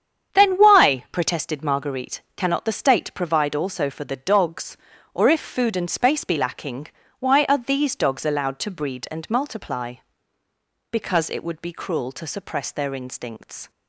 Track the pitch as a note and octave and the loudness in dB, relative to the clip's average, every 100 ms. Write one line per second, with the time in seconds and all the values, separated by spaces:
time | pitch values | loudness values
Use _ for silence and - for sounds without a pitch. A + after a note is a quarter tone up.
0 | _ _ _ F#4+ G4+ F#4 G#4 G4 E3 C3 | _ _ _ 4 4 8 8 10 6 2
1 | - - E3+ E3 - C#3+ D3+ C#3 C#3+ C3 | -4 -4 -2 -2 -4 -4 0 0 -2 -6
2 | B2+ - _ - F3 E3+ - - C#4 A#3 | -8 -12 _ -4 -2 0 -2 0 2 2
3 | - - E3 D#3+ D3 D3 F#3 - C#3+ - | 0 -6 0 2 2 -2 -4 -2 -4 -4
4 | C#3 C3 - G3+ E3+ E3 - - _ - | -8 -6 2 4 4 -2 -14 -16 _ -20
5 | _ - A3 D#4+ - - A#3+ F#3+ F3 - | _ 2 2 2 -2 -2 0 0 -4 0
6 | B3+ D4+ - D#3 B2 - D3 B2 D3+ _ | 2 0 -2 -2 -2 -4 -10 -10 -12 _
7 | _ _ B3+ C#4 - C#4 A#3+ C#4 D4 - | _ _ 2 2 4 0 0 0 0 0
8 | D3 C3 D#3 D3 C#3 C3 G#3 E3 D3 B2+ | -2 0 -2 -2 -2 -4 -8 -4 -6 -6
9 | - D#3+ - A#3 C#4+ G3+ - B2+ A#2+ A#2+ | -8 -10 -4 -4 -2 -10 -6 -6 -6 -10
10 | _ _ _ _ _ _ _ _ _ A3+ | _ _ _ _ _ _ _ _ _ -6
11 | - F3+ - A#2+ E3+ D#3+ F3 - - D#3+ | 0 0 0 -6 -6 -8 -10 -10 -4 -2
12 | B2+ - D#3 - - D3 - - C#3+ C3+ | -4 -8 -10 -10 -6 -6 -6 -4 -4 -4
13 | B2+ - A#2+ A2+ - - - _ | -8 -10 -12 -12 -16 -18 -18 _